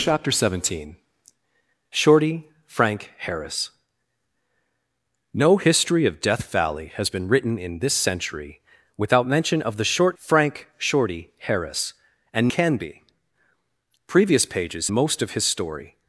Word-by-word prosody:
Chapter 155 Hz, -3 st, 0 dB
seventeen 90 Hz, -, -1 dB, 1.0 s
Shorty 155 Hz, +1 st, +4 dB, 0.2 s
Frank 105 Hz, -9 st, -1 dB
Harris -, -, -5 dB, 1.6 s
No 170 Hz, +8 st, +5 dB
history 165 Hz, -2 st, +4 dB
of 80 Hz, -, -4 dB
Death -, -, -1 dB
Valley 75 Hz, 0 st, -2 dB
has 100 Hz, -2 st, -2 dB
been 95 Hz, -1 st, -6 dB
written 115 Hz, -2 st, +1 dB
in 90 Hz, -1 st, -9 dB
this 135 Hz, +11 st, 0 dB
century 85 Hz, -, -2 dB, 0.4 s
without 125 Hz, +4 st, +3 dB
mention 155 Hz, +3 st, +1 dB
of 115 Hz, -7 st, -5 dB
the 110 Hz, -, -2 dB
Short 180 Hz, -, +2 dB
Frank 155 Hz, -4 st, +1 dB
(Shorty) 110 Hz, -, -1 dB
Harris, -, -, -3 dB, 0.4 s
and 115 Hz, +2 st, +2 dB
can 160 Hz, +2 st, +1 dB
be. -, -, -12 dB, 1.0 s
Previous -, -, +4 dB
pages 85 Hz, +1 st, -4 dB
most 145 Hz, +9 st, +1 dB
of -, -, -3 dB
his -, -, -1 dB
story. 75 Hz, -3 st, -3 dB
120 Hz, 125 wpm, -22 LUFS, -, 1.6 s, No